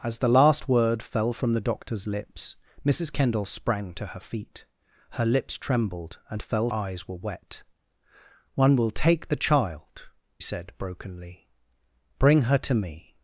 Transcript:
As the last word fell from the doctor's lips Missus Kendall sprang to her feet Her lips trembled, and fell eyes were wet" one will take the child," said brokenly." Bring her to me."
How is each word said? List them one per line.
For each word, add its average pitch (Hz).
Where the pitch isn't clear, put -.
As 120
the 123
last 143
word 117
fell 113
from 117
the 113
doctor's 107
lips -
Missus 143
Kendall 110
sprang 101
to 101
her -
feet -
Her 117
lips 120
trembled, 92
and 107
fell 113
eyes 98
were 95
wet" 92
one 135
will 113
take 165
the 143
child," 101
said 90
brokenly." 90
Bring 147
her 135
to -
me." 85